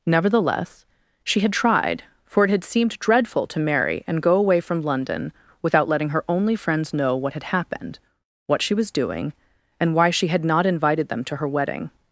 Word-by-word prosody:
Nevertheless, 200 +7 +1 0.4
she 210 - +1
had 220 -1 +1
tried, 230 +2 +2 0.2
for 205 -1 +3
it - - -1
had 200 -3 +1
seemed 235 +1 0
dreadful 230 +1 +2
to 160 - -6
marry 150 -4 0
and 165 -1 -2
go 175 +2 +4
away 190 -3 +4
from 170 -1 -3
London 135 -4 -4 0.3
without 160 -3 +3
letting 150 -1 0
her 160 +1 -1
only 200 +6 +1
friends 155 -6 -2
know 135 -3 +1
what 140 +2 -4
had 155 - -10
happened, 180 -2 -5 0.5
what - - +1
she 210 - +1
was 220 -1 -1
doing, 145 +1 -3 0.5
and 165 -1 +1
why 170 +1 +5
she 180 +1 +1
had 175 0 0
not 165 +3 +2
invited 155 -4 +1
them 120 - -5
to 145 - -6
her 150 +1 -4
wedding. 140 0 -3
165 Hz, 195 wpm, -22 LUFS, 150-200 Hz, 0.5 s, why